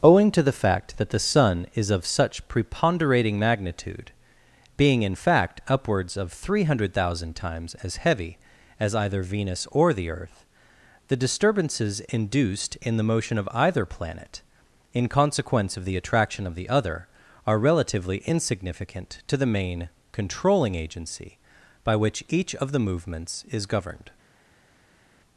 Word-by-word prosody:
Owing 195 +7 +10
to 180 - +5
the 140 -4 +3
fact - - 0
that - - -3
the - - +1
sun 90 0 +4
is 105 -2 0
of 90 -5 0
such - - +1
preponderating 125 -4 +2
magnitude 105 -5 -2 0.7
(being, 140 -5 +5
in 100 -2 -1
fact, - - +2
upwards 105 -9 -1
of 95 -3 -6
three 200 - 0
hundred 115 - 0
thousand 85 -3 -2
times 85 0 -8
as 90 -1 -6
heavy 95 - 0 0.4
as 105 +1 0
either 100 -2 -1
Venus 95 -1 -4
or 160 +4 +5
the 90 - -5
earth), 80 - -11 0.7
the 135 - +3
disturbances 130 - +1
induced 110 -2 -1
in 115 -2 -2
the 110 - 0
motion 115 +1 0
of 100 -2 -3
either - - +3
planet, - - -11 0.5
in 120 0 0
consequence 130 -7 +1
of 95 - -9
the 95 -1 -3
attraction 105 0 0
of 85 - -9
the 90 +1 -9
other, 140 +3 0 0.4
are 110 0 +3
relatively 105 - +1
insignificant 120 - -4
to 145 - +1
the 140 - +1
main 90 -6 -2 0.2
controlling 125 - +1
agency 80 0 -9 0.5
by 110 -2 +3
which 110 0 -1
each 180 +3 -1
of 140 0 -4
the 145 - +1
movements 90 -4 -5
is 105 -3 -3
governed. - - -5
110 Hz, 145 wpm, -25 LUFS, 95-135 Hz, 0.7 s, Owing